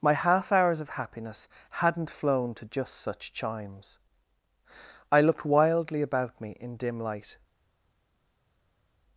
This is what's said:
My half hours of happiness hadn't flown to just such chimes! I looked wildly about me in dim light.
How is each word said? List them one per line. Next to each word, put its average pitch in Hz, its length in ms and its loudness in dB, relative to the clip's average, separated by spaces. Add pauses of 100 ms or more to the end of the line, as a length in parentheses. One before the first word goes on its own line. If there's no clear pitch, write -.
My 151 120 4
half 175 380 2
hours 180 300 4
of 147 80 -10
happiness 113 580 -8 (220)
hadn't 165 400 0
flown 127 440 0
to 117 120 -14
just - 300 -6
such - 380 -8
chimes! 104 680 -8 (1120)
I 147 80 8
looked 156 240 4
wildly 156 580 4
about 127 380 -2
me 107 200 -10
in 120 180 -10
dim 120 220 -4
light. 107 380 -8 (1800)